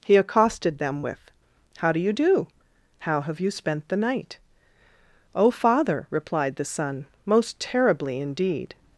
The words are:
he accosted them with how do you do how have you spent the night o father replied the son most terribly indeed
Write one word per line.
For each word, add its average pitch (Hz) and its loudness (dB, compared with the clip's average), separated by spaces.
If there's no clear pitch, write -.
he 202 6
accosted 196 2
them 143 -4
with - -10
how 165 0
do 160 0
you 190 0
do 311 2
how 151 0
have 156 -6
you 190 -2
spent 151 -6
the 190 -2
night 226 -4
o 214 4
father 233 0
replied 147 -2
the 147 -4
son 139 -6
most 220 2
terribly 156 0
indeed 143 -4